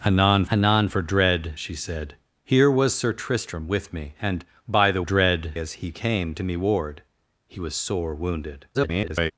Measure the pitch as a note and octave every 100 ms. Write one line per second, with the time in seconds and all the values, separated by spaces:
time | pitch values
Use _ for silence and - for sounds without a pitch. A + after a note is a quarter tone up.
0 | G#2 F#2+ G2 G2 F#2 G#2+ G#2 G#2+ G#2 G2+
1 | E2 G2 F#2 F2 E2 D2+ - D#2+ - D#2+
2 | D2+ - _ _ - C3 C#3+ C3 C3+ -
3 | A#2+ G#2+ - A#2+ - E2 D#2+ G2 - E2+
4 | D2+ - G#2 F2+ - _ - G#2+ G2+ F#2+
5 | F2 G2 F#2 F2 D#2 D#2+ D#2+ - F2 -
6 | A2+ A2 E2+ D#2 F#2 F2 F#2+ G2+ D2+ D2
7 | _ _ _ _ _ - E2 - - G2
8 | E2 D2+ F2+ E2 D2+ C#2 - - C3+ F2
9 | G#2+ D#2+ E2